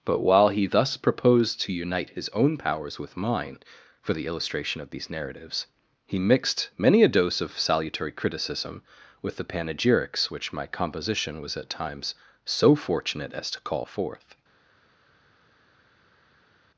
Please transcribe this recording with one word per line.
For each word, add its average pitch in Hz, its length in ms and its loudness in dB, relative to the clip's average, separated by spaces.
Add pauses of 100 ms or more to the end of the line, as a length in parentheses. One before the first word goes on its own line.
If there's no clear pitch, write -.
But 87 180 0
while 95 280 8
he 101 160 2
thus 104 340 2
proposed - 640 4
to - 120 -4
unite 87 380 -2
his - 180 -10
own 139 280 2
powers 76 420 -4
with 71 180 -10
mine 90 420 -4 (420)
for - 120 -2
the 76 140 -2
illustration 78 540 -6
of 71 100 -12
these - 200 -10
narratives, 73 560 -8 (400)
he 95 120 -2
mixed 113 580 2
many 160 260 6
a 190 60 8
dose 90 320 2
of - 180 -6
salutary 80 540 -2
criticism 76 680 -6 (380)
with - 160 -6
the - 80 -6
panegyrics 82 840 0
which - 220 -8
my 71 140 -6
composition 80 760 -4
was 73 160 -8
at - 120 -10
times 73 460 -8 (300)
so 131 300 6
fortunate 73 580 -4
as 64 180 -8
to - 100 -10
call 64 240 -4
forth. - 540 -8 (2500)